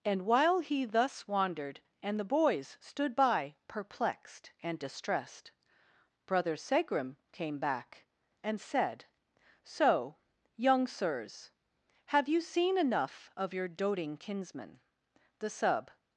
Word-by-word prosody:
And 200 -3 0
while 285 - +6
he 290 -5 -1
thus 230 +1 +1
wandered, 175 -8 -1 0.2
and 205 +1 -2
the 210 - -2
boys 280 - +2
stood 285 -3 -3
by 230 - +3
perplexed 210 -2 -5
and 170 -1 -4
distressed, 135 -3 -5 0.7
Brother 175 -4 +1
Segrim 155 - 0 0.2
came 155 -5 -5
back, 140 -4 -4 0.4
and 215 0 -2
said, - - -1 0.6
"So, - - +3 0.4
young 260 +2 +5
sirs, - - -5 0.5
have 290 0 +3
you 335 +2 +4
seen 350 +2 +2
enough 230 - 0
of 190 -1 -4
your 185 0 -2
doting 175 -4 -2
kinsman? 195 0 -9 0.6
The 215 0 -3
sub - - +1
205 Hz, 120 wpm, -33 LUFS, 170-270 Hz, 0.7 s, while